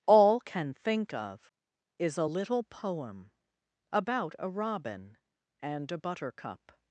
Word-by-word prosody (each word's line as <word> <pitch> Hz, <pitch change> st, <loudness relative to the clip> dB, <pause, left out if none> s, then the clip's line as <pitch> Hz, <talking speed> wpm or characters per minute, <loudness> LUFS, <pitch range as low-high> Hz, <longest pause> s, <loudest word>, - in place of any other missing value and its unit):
All 210 Hz, +2 st, +11 dB
can 165 Hz, -, -5 dB
think 220 Hz, +8 st, -1 dB
of 100 Hz, -1 st, -8 dB, 0.5 s
is 165 Hz, -4 st, 0 dB
a 165 Hz, -, +3 dB
little 195 Hz, +10 st, 0 dB
poem 130 Hz, -, -7 dB, 0.6 s
about 210 Hz, -3 st, +1 dB
a 185 Hz, -, -4 dB
robin 145 Hz, -, -5 dB, 0.4 s
and 145 Hz, +1 st, -5 dB
a 175 Hz, -, -3 dB
buttercup." 165 Hz, -6 st, -7 dB
175 Hz, 120 wpm, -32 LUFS, 135-210 Hz, 0.6 s, All